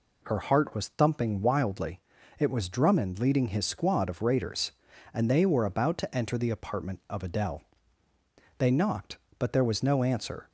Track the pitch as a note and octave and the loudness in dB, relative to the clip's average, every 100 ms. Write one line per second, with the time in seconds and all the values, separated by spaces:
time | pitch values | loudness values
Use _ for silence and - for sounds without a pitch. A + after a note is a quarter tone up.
0 | _ _ - G2+ - C#3 D3+ G#2+ - - | _ _ -4 -4 4 2 4 -4 -8 2
1 | D3+ D3+ A#2+ G2+ A2 C#3 A#2 F#2+ D#2 F2 | 2 2 -2 2 2 2 -2 -2 -6 -8
2 | _ _ - - C#3+ A#2+ F2+ A#2+ D#3 F#3+ | _ _ -20 -2 0 0 -4 2 2 2
3 | G2 F#2+ B2+ C#3 A#2+ G2+ - - F3+ D#3+ | 0 0 0 2 0 -2 -4 -2 -2 0
4 | F2 F2 A2+ C3 E2+ - - _ _ - | -2 -2 0 0 -2 -6 -8 _ _ -20
5 | - A2+ A2+ D#3 F#3+ C#3 G#2 G2+ C3+ F3 | -10 -2 2 2 4 2 0 0 -2 -2
6 | - B2+ A2+ A#2+ A#2 A2 - G2+ F2+ F#2+ | -4 -4 -2 -2 -2 -4 -6 -6 -6 -10
7 | _ G2+ F2+ - G#2+ D2 _ _ _ _ | _ -8 -4 -2 -4 -6 _ _ _ _
8 | _ _ _ _ _ _ B2+ C3+ G3+ G2+ | _ _ _ _ _ _ 2 4 2 -2
9 | - - _ _ A#2+ C3 B2 G#2+ C3+ C#3+ | -8 -20 _ _ 0 2 2 2 2 2
10 | B2+ A#2+ - - - | 2 0 -4 -12 -12